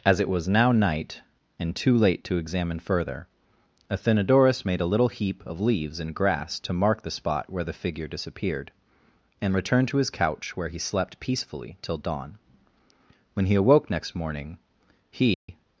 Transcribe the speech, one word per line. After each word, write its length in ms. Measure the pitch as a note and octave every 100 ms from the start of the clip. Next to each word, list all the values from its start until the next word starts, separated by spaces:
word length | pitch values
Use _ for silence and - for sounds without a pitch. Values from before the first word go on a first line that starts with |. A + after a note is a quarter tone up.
As 160 | G2 F#2
it 100 | G2
was 200 | F#2 E2
now 220 | G#2 B2
night 500 | A#2 G2+ D#2 - - _ _ _ -
and 160 | E2
too 200 | D#2+ C3
late 280 | A#2+ G#2 F2
to 140 | - F2+
examine 420 | D#2+ F2+ E2+ E2+
further, 480 | - F2+ D2 C2+ - _ _ _ _ _ _
Athenodorus 760 | G2+ - G#2+ G2 C3+ C3 B2
made 160 | G2 F2+
a 60 | F2
little 220 | G#2+ A#2+
heap 340 | - G2+ -
of 160 | - E2+
leaves 380 | A2 G2+ D2+ D#2+
and 160 | D#2+
grass 440 | D#2 G2 D#2+ D#2 -
to 120 | -
mark 300 | F2+ G2+ A2
the 80 | E2
spot 400 | - - D2 -
where 140 | F2+
the 80 | E2
figure 340 | - F#2 D#2 D#2
disappeared, 640 | D#2 - - G2 C#2+ C#2 _ _ _ _ _ _ _
and 120 | G2+
returned 360 | F#2+ - B2+ B2+
to 80 | C#3
his 120 | C3
couch 480 | - E2 D2+ - -
where 120 | E2
he 100 | E2
slept 400 | - G2 F2+ -
peacefully 580 | - B2+ - C#2+ A#1 F2
till 160 | - D#2+
dawn. 420 | F2 D2 C#2 G2+ _ _ _ _ _ _ _ _ _
When 100 | -
he 100 | F#2+
awoke 340 | G2+ G2+ D3+ -
next 260 | E2 -
morning 420 | F2 D#2+ D2+ D2 F2 _ _ _ _ _
he 460 | - B2+ F#2+ - - _ _